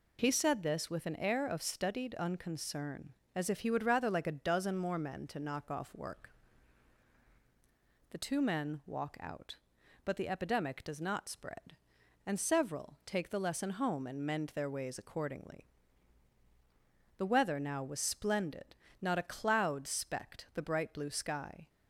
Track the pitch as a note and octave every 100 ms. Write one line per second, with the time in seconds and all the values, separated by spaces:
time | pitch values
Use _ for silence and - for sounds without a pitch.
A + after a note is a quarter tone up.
0 | _ - A#3+ - D#4 B3+ E3 D#3 - E3+
1 | E3+ D#3 F#3+ B3 C#4 E3 - - F#3+ A3+
2 | B3+ - E3+ F3+ F3+ D#3+ - D3 D3 C3+
3 | - - _ F3+ F3+ G3 A3+ A3+ A3 A#3+
4 | A#3+ F3+ D#3+ D3 E3+ F3 G3 F#3+ F3+ F3
5 | D3 - C#3+ D3+ D3 D3 - C#3+ C3+ -
6 | C3 - - - - - - _ _ _
7 | _ _ _ - _ _ _ _ _ _
8 | _ - - C#4 C4 D#3+ D3 D3+ - C#3+
9 | C#3+ - F2 - - - _ _ - -
10 | - G3 - F#3+ F3 A#3+ D3 C3 - D3
11 | F3 G3+ - - - - - D#3 _ _
12 | _ _ - G3 - E4 A#3+ D3+ - -
13 | - F#3+ E3 G3+ F#3 D#3+ F#3+ G3 C4+ D3
14 | B2+ C#3 C#3+ D#3 D3+ - C#3+ C#3 C3 B2+
15 | - E3 D3 C3+ - - - _ _ _
16 | _ - _ _ - - _ _ _ _
17 | _ - F#3+ B3 A3 C#3+ C#3+ C#3+ C3+ D3
18 | - - G#3 G#3 E3+ - - - - -
19 | F#3 F3 E3+ - G#3+ A3 F#3 C#3 C#3 -
20 | - D3 - - - - D#3+ D#3+ D#3+ -
21 | D3 - - D3 - - E3 _